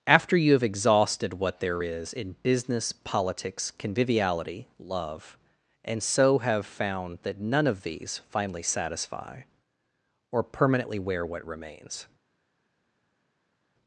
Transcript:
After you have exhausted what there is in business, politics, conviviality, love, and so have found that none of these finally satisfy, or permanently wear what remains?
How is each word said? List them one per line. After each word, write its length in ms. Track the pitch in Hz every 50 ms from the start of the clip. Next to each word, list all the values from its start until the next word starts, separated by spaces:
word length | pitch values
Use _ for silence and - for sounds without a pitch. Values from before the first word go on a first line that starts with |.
| _
After 280 | - 143 165 - - 185
you 180 | 175 156 147 143
have 100 | 127 123
exhausted 680 | 110 95 101 101 120 107 104 107 - - - 117 95 101
what 260 | 90 95 90 - -
there 240 | 95 90 87 87
is 320 | 87 85 82 82 82 - -
in 240 | 131 107 92 87 _
business, 520 | - 123 127 123 120 - 123 113 - - -
politics, 760 | _ _ - - 107 92 92 90 - - 95 - - - -
conviviality, 1000 | _ - - 107 95 123 123 123 117 107 98 92 87 85 80 87 85 107 - _ _ -
love, 580 | 87 87 92 90 82 76 78 82 - - - _ _ _ _ _ _ _ _ _ -
and 180 | - 113 110
so 380 | - - - - 131 135 139 131
have 260 | 110 127 110 104 98
found 540 | - - - 107 101 95 92 90 87 87 - -
that 140 | 101 92
none 300 | 95 101 110 127 147 156
of 160 | 135 107 98 -
these 380 | 82 80 - - - - - - _
finally 340 | - 107 104 98 87 85 85
satisfy, 760 | - - 104 87 80 80 - - - - - - - - - - _ _ _ _ _ _ _ _ _ _ _ _ _ _ _ _ _
or 100 | - 117
permanently 580 | 110 - - - 147 135 131 123 120 113 107 101
wear 260 | 90 98 92 87 85
what 200 | 80 85 85 -
remains? 640 | 80 80 80 80 78 76 - - - - - - _ _ _ _ _ _ _ _ _ _ _ _ _ _ _ _ _ _ _ _ _ _ _ _ _ _ _ _ _ _ _ _ _ _ _ _